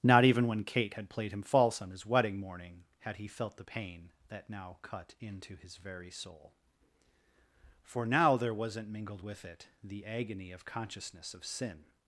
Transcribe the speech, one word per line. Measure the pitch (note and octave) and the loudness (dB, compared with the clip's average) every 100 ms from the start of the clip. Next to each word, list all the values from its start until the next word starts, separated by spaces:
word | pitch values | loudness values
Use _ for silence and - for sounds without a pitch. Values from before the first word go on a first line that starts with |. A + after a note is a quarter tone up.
Not | B2+ B2 | 10 10
even | B2+ A#2+ A#2+ | 10 8 2
when | G#2+ | 0
Kate | G2+ B2+ G#2 | -2 -2 -2
had | - G2+ | -6 -8
played | - G#2+ | -6 -4
him | G2+ | -6
false | - C3+ A#2+ - | 4 6 6 2
on | F#2 | -10
his | F#2 | -12
wedding | G#2 B2 A2 G2 | 2 4 4 -2
morning | F#2+ F2+ F2 F2 - _ | -8 -12 -14 -18 -20 _
had | A2 G#2 | -10 -8
he | G#2 | -12
felt | - A2 - | -6 -8 -8
the | |
pain | G2+ A#2 G2 E2+ E2+ _ _ | -12 -10 -10 -12 -18 _ _
that | G#2 - | -14 -12
now | G#2 F2+ F2+ | -12 -12 -14
cut | - G2 E2 - | -12 -12 -12 -16
into | A2 G2 - F#2+ | -12 -12 -14 -16
his | F2+ - | -16 -16
very | F#2 F2+ F2+ | -12 -12 -12
soul. | - F#2+ D#2+ D2 _ _ _ _ _ _ _ _ _ _ _ - _ | -14 -14 -16 -20 _ _ _ _ _ _ _ _ _ _ _ -20 _
For | - A#2+ | -8 -4
now | A2+ C#3 E3 B2+ | 2 6 6 6
there | A#2 | 2
wasn't | G#2+ A2+ G#2+ G#2+ | 0 -4 -4 -8
mingled | G#2+ G#2 G2+ | -8 -8 -8
with | G#2 G2+ | -10 -10
it | F#2 E2+ - _ | -12 -16 -20 _
the | G2+ G2+ | -12 -10
agony | G2+ A#2 A2 G2 F#2 | -6 -4 -4 -6 -10
of | F2+ | -12
consciousness | - A#2 A2 G2+ - F2 - | -8 -6 -6 -10 -12 -14 -14
of | F2+ | -12
sin. | - - B2 D#2 - _ | -10 -6 -6 -8 -18 _